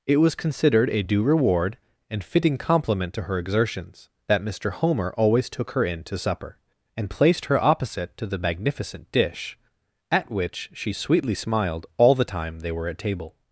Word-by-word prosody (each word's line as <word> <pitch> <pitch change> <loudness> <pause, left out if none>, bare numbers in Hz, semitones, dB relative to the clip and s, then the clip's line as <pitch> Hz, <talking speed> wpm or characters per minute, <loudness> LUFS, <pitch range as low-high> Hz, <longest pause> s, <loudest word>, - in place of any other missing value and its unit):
It 145 - +4
was 160 0 +5
considered 145 -6 +3
a 105 -2 0
due 105 +2 +1
reward 115 - +3 0.3
and 105 -4 -5
fitting 165 -5 +2
compliment 110 - +1
to - - -5
her 95 -2 -3
exertions 95 0 -2 0.2
that 105 -2 +3
Mister 105 -4 -4
Homer 120 - 0
always 110 +3 +3
took - - -6
her - - +1
in 85 -2 -4
to - - -7
supper, - - -5 0.4
and 105 -3 -5
placed 150 - +3
her 140 -2 +2
opposite 130 - +1
to 110 - -6
the 95 -1 -4
magnificent 90 - -4
dish, - - -1 0.5
at - - +2
which 90 -3 -4
she - - -5
sweetly - - +1
smiled 95 -8 -2
all 120 +3 +9
the 130 -2 +2
time 80 -5 -7
they 85 0 -5
were 85 +1 -4
at 85 - -6
table. 100 -6 -5
105 Hz, 180 wpm, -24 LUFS, 90-135 Hz, 0.5 s, all